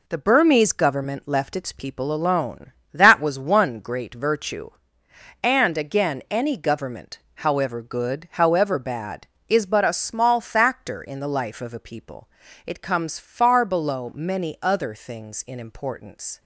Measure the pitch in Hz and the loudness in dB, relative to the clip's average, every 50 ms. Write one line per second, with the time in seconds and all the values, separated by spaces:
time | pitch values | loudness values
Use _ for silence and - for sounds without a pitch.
0 | _ _ - 151 _ 202 226 285 339 330 285 240 220 196 - - 170 143 135 139 | _ _ -8 -4 _ 4 6 6 6 6 6 6 4 2 2 2 2 2 2 0
1 | 135 139 139 - _ - 143 135 139 - - 185 - - - - - 135 - - | -4 -4 -6 -8 _ -2 -2 -2 -2 -2 -8 -8 -8 -8 -12 -8 -10 -10 -6 -6
2 | 131 143 156 156 165 180 185 170 139 113 76 69 - 127 _ _ _ _ - 143 | -4 -4 -2 -2 0 0 0 0 -2 -4 -8 -12 -18 -20 _ _ _ _ 2 8
3 | 190 214 214 120 143 151 131 135 131 147 196 214 196 143 117 110 - - 123 127 | 8 8 8 8 4 -4 -4 -4 -2 2 4 4 4 2 -2 -8 -6 -6 -6 -6
4 | 120 - - 117 131 147 151 147 - - - 85 67 - _ _ _ _ _ _ | -6 -8 -10 -4 -2 -2 -2 -2 -4 -10 -8 -8 -10 -12 _ _ _ _ _ _
5 | _ _ _ - - - - _ - 233 269 269 240 175 156 160 151 147 - 208 | _ _ _ -20 -20 -20 -12 _ 0 2 2 4 2 2 0 -2 -4 0 0 0
6 | 202 165 139 127 - _ - 226 269 302 277 175 - 151 147 143 143 127 120 95 | 0 0 -2 -6 -6 _ -4 -2 0 -2 -4 -2 0 0 0 0 -2 -8 -8 -10
7 | 64 _ - - _ _ _ - - 156 147 143 135 123 120 120 117 _ - 120 | -14 _ -20 -20 _ _ _ -2 -2 0 2 2 0 -2 -4 -8 -10 _ -4 -4
8 | 120 120 131 151 165 _ - - 170 165 170 175 208 196 190 135 120 131 120 117 | -2 -2 -4 -6 -8 _ 0 2 4 4 6 4 4 2 0 -4 -2 -4 -6 -6
9 | 107 104 85 - - _ _ _ _ _ 214 226 202 180 214 208 196 175 175 - | -6 -8 -10 -12 -14 _ _ _ _ _ 2 2 2 2 0 2 2 2 -2 -2
10 | - - - 226 233 240 240 233 - - - 220 226 254 254 _ _ - 110 87 | -8 -8 -2 0 2 2 2 0 -2 -2 2 2 2 2 0 _ _ -10 -10 -10
11 | - - 135 139 139 147 143 135 123 110 104 - 127 117 120 110 _ - 120 110 | -10 -12 -10 -8 -6 -4 -2 -2 -4 -4 -8 -10 -10 -10 -10 -12 _ -12 -16 -14
12 | _ - 69 52 - _ _ _ _ - - - _ - 175 - - 185 190 170 | _ -16 -18 -18 -18 _ _ _ _ -20 -20 -16 _ -12 -12 -10 -4 -2 -2 -2
13 | 165 160 - - - _ _ - 240 240 247 247 240 190 185 175 156 147 135 131 | -2 -4 -8 -12 -16 _ _ 2 4 4 4 4 2 2 0 -2 0 -2 -2 -4
14 | 123 120 - 143 160 180 190 190 180 156 - _ - 185 196 190 147 117 107 - | -6 -8 -8 -6 -4 -4 -2 -2 -4 -6 -6 _ -2 0 0 0 -2 -6 -8 -10
15 | - - 117 113 107 110 110 - - - 131 123 117 113 _ - - 135 120 - | -12 -12 -12 -12 -12 -12 -14 -14 -12 -12 -12 -12 -12 -12 _ -8 -8 -8 -8 -8
16 | - 101 90 - - - - _ _ | -14 -20 -18 -14 -14 -14 -14 _ _